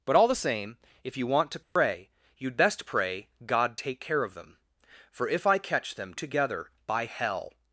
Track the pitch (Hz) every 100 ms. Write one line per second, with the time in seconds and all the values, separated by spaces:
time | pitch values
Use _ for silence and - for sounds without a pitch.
0 | - 156 233 262 151 110 104 117 _ _
1 | 131 131 123 139 151 160 _ 180 131 87
2 | 95 _ _ _ 131 123 196 - - 117
3 | 92 92 - _ 117 120 120 117 139 131
4 | - 151 110 92 87 - _ _ _ -
5 | - - 120 165 202 196 - 151 - -
6 | 95 90 147 143 135 90 85 _ - 110
7 | 117 - 117 92 87 _ _